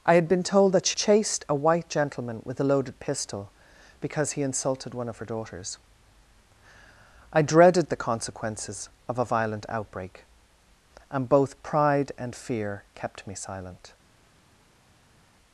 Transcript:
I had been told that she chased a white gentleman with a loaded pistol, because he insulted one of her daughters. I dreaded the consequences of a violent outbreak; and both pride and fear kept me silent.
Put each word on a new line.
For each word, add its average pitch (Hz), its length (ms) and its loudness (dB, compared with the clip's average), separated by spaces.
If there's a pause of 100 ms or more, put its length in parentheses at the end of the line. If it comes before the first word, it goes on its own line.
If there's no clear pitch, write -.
I 170 120 6
had 175 120 4
been 185 140 2
told 196 320 4
that 185 140 2
she - 100 -2
chased - 560 2
a 151 80 2
white 160 320 2
gentleman 123 560 -4
with 123 160 -8
a 139 60 2
loaded 135 340 0
pistol, - 540 -8 (480)
because 151 320 -4
he 147 80 -4
insulted 131 520 -4
one 123 140 -6
of 113 120 -10
her 110 100 -12
daughters. 110 500 -10 (1500)
I 156 120 4
dreaded 170 480 6
the - 140 -4
consequences 110 840 -6 (200)
of 123 100 -4
a 117 80 0
violent 110 420 -2
outbreak; 98 560 -10 (840)
and 131 180 -4
both 139 320 4
pride 147 560 0
and 123 180 -8
fear 104 500 -6 (100)
kept - 320 -12
me 98 80 -10
silent. 92 580 -14 (1600)